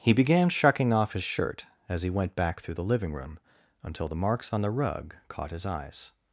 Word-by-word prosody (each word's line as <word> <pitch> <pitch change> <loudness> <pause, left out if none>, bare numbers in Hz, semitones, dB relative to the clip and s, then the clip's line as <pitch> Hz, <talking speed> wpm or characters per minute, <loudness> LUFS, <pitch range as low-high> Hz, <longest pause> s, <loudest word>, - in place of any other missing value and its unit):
He 115 - +7
began 165 +8 +6
shucking 140 -7 +5
off 110 -1 +2
his 95 -4 -3
shirt - - -3 0.2
as 90 -2 -2
he 90 - -1
went 95 0 -2
back 90 +1 -1
through 85 - -8
the 85 +6 -4
living 95 -11 0
room 75 +2 -10 0.5
until 80 +1 -6
the 80 - -8
marks 105 +8 -1
on 110 -2 0
the 105 - 0
rug 140 +5 -3
caught 75 - -9
his 85 +2 -6
eyes. 85 -8 -6
95 Hz, 220 wpm, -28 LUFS, 85-115 Hz, 0.5 s, He